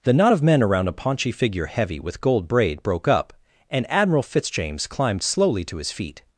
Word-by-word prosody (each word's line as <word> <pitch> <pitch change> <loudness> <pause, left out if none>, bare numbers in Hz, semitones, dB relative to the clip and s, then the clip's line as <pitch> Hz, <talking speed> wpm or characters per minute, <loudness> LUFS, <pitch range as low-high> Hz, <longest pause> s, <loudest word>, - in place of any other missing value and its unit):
The 125 - +4
knot 210 - +6
of 215 -9 +4
men 155 -5 +5
around 95 -3 +2
a 90 - -2
paunchy 130 -2 -2
figure 105 -9 -2
heavy 75 - -4
with 90 +2 -10
gold 120 -9 +1
braid 100 -11 +1
broke - - -2
up - - +2 0.4
and 130 -3 -2
Admiral 185 -9 +3
Fitzjames 75 -8 -3
climbed 95 -4 -2
slowly 185 - +1
to - - -10
his - - -5
feet. - - -10
120 Hz, 205 wpm, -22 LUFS, 90-145 Hz, 0.4 s, knot